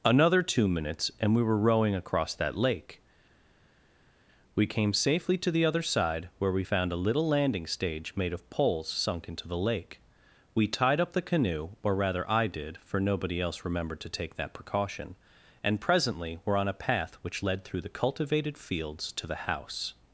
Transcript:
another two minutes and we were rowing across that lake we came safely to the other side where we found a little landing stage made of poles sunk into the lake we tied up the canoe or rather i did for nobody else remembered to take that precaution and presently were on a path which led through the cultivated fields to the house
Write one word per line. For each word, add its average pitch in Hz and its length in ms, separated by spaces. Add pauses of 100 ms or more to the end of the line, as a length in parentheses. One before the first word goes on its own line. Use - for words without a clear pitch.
another 156 380
two 120 260
minutes 82 520
and 110 160
we 120 80
were 110 160
rowing 110 340
across 85 400
that 73 240
lake 107 460 (1500)
we 104 140
came 104 260
safely 175 440
to 180 120
the 165 140
other 160 180
side 85 560
where 98 140
we 95 100
found 92 320
a 87 140
little 139 200
landing 139 400
stage 80 520
made 90 160
of - 160
poles 92 400
sunk 87 360
into 85 220
the 87 100
lake 101 440 (520)
we 107 140
tied 131 320
up 175 120
the 180 100
canoe 90 480 (140)
or 101 100
rather 95 340
i 110 200
did 82 300
for - 220
nobody 92 400
else 87 240
remembered 85 360
to 82 100
take - 260
that 73 200
precaution - 600 (460)
and 104 180
presently 85 640
were 101 120
on 98 120
a - 140
path 98 400
which - 240
led 98 220
through 90 160
the - 160
cultivated 147 600
fields 78 540
to - 160
the 82 160
house - 520 (200)